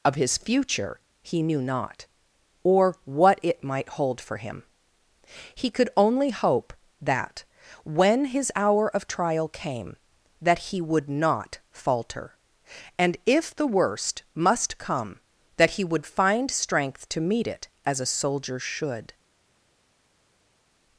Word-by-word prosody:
Of 140 Hz, -, +4 dB
his 130 Hz, -5 st, +2 dB
future 275 Hz, -, -1 dB, 0.2 s
he 170 Hz, -3 st, -3 dB
knew 155 Hz, -3 st, 0 dB
not, 125 Hz, -3 st, -5 dB, 0.6 s
or 185 Hz, 0 st, +5 dB
what 175 Hz, +9 st, +5 dB
it 170 Hz, -4 st, -1 dB
might 135 Hz, 0 st, -4 dB
hold 130 Hz, -5 st, -2 dB
for -, -, -8 dB
him. -, -, -12 dB, 0.9 s
He 255 Hz, -, -3 dB
could 245 Hz, +1 st, +1 dB
only 245 Hz, +8 st, +4 dB
hope -, -, 0 dB, 0.3 s
that -, -, -2 dB, 0.4 s
when 195 Hz, -, +4 dB
his 275 Hz, -1 st, -1 dB
hour 205 Hz, +1 st, +3 dB
of 200 Hz, -1 st, -3 dB
trial 160 Hz, -3 st, -1 dB
came 135 Hz, -7 st, -9 dB, 0.4 s
that 175 Hz, 0 st, +2 dB
he 190 Hz, -3 st, -3 dB
would 160 Hz, -3 st, -1 dB
not 150 Hz, +2 st, -1 dB
falter, 120 Hz, -2 st, -4 dB, 0.6 s
and 180 Hz, -1 st, +3 dB
if 305 Hz, +8 st, +3 dB
the 300 Hz, 0 st, 0 dB
worst 200 Hz, -8 st, 0 dB
must -, -, +2 dB
come -, -, -5 dB, 0.4 s
that 165 Hz, -1 st, +7 dB
he 200 Hz, -, -3 dB
would 160 Hz, -4 st, -2 dB
find 210 Hz, +7 st, +2 dB
strength 145 Hz, -, -1 dB
to 160 Hz, -, -3 dB
meet 215 Hz, +7 st, 0 dB
it -, -, -7 dB, 0.2 s
as 140 Hz, -1 st, 0 dB
a 130 Hz, -1 st, 0 dB
soldier 140 Hz, -3 st, -2 dB
should. 125 Hz, -3 st, -6 dB
170 Hz, 135 wpm, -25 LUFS, 140-205 Hz, 0.9 s, that